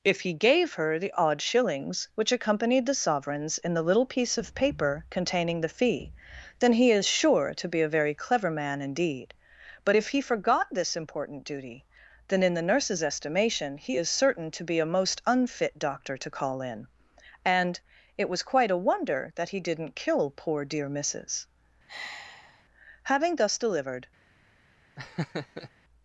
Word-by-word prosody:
If 195 - +4
he 180 - -2
gave 280 - +5
her 155 -1 0
the 195 +4 -4
odd 155 -4 +1
shillings 185 - 0
which 220 +1 +1
accompanied 240 +2 +2
the 280 - +2
sovereigns 150 - -1
in 170 +1 -3
the 165 - +1
little 220 +10 +4
piece 245 -3 0
of 230 - -6
paper 160 - 0
containing 175 -2 -1
the 165 - -1
fee, 240 +8 -1 0.5
then 245 -1 +6
he 245 +2 +6
is 205 -4 +5
sure 310 -3 +4
to 185 - -6
be 170 -2 0
a 160 0 0
very 150 -1 +2
clever 245 0 0
man 145 -3 -4
indeed; 140 -2 -4 0.5
but 200 +1 +6
if 215 0 +4
he 280 - 0
forgot 245 - +2
this 175 -2 -1
important 145 -4 -8
duty, 135 -3 -11 0.4
then 190 -1 +2
in 180 -1 +4
the 165 - -1
nurse's 200 - +1
estimation 150 0 -1
he 130 -3 -4
is 170 -2 0
certain 200 -13 +2
to 175 - -9
be 170 -1 -1
a 160 - +3
most 185 +3 +1
unfit 245 -8 +1
doctor 140 -3 -5
to 155 - -9
call 130 -2 -4
in; 125 -4 -9 0.6
and 180 -1 +2 0.4
"it 200 - -1
was 180 -1 -1
quite 255 0 +3
a 180 - +3
wonder 300 - -1
that 170 0 -4
he 195 +1 -5
didn't 165 -4 -6
kill 310 - 0
poor 150 +1 -4
dear 145 0 -4
missus." 145 - -3 1.6
Having 325 +5 +2
thus 210 -6 +2
delivered 135 - -3
175 Hz, 165 wpm, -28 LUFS, 150-230 Hz, 1.6 s, then